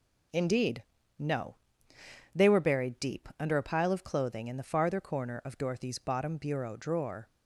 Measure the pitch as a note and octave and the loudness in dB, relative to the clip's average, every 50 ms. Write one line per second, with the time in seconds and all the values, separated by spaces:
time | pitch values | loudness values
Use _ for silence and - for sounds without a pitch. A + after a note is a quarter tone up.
0 | _ _ _ _ _ _ - E3+ F3 E3+ G#3 A#3+ A#3 D3 A#2 A2+ - _ _ _ | _ _ _ _ _ _ 0 0 2 4 4 4 4 2 0 -4 -10 _ _ _
1 | _ _ _ - D3 D3+ D#3 A#2+ - - - _ _ _ _ _ _ _ - - | _ _ _ -6 -2 0 0 0 -2 -8 -12 _ _ _ _ _ _ _ -20 -20
2 | - - - - - _ _ D#3+ G3 G3+ G#3 F#3+ D3 D#3+ C#3 C3 B2+ B2+ B2 _ | -20 -20 -20 -20 -20 _ _ 6 6 8 8 6 4 4 2 2 0 -2 -4 _
3 | - C3 - - _ - - - D3 D#3 D#3 C#3+ C3 - E3+ D#3+ E3+ F#3 F#3+ F#3 | -4 -4 -4 -6 _ -18 -8 -6 -2 0 0 0 0 0 0 2 2 2 0 -2
4 | - - - D3 C3 B2 - A2 A2+ A#2+ B2 C3 C#3 - - D#3 D#3+ F3 F#3+ G3 | -2 -2 0 0 0 0 -2 -6 -8 -6 -6 -8 -6 -2 0 2 2 2 0 -4
5 | - - D#3 C#3 B2+ A#2+ A#2+ A#2+ _ C3+ B2+ _ C#3 B2+ B2+ - - B2+ B2 - | -4 -4 -4 -4 -4 -4 -6 -8 _ -10 -6 _ -4 -4 -4 -4 -6 -8 -8 -6
6 | _ C#3 B2+ B2+ C3+ D3+ E3 D3 C#3+ D3 D3 C#3 B2+ A2+ G#2+ A2+ - D3 E3 E3+ | _ -2 -2 -2 -2 -4 -6 -4 -4 -4 -2 -2 -4 -6 -8 -8 -4 -2 -2 -2
7 | D3 A#2 F2+ G#2 A2+ _ _ _ _ | -2 -4 -6 -8 -12 _ _ _ _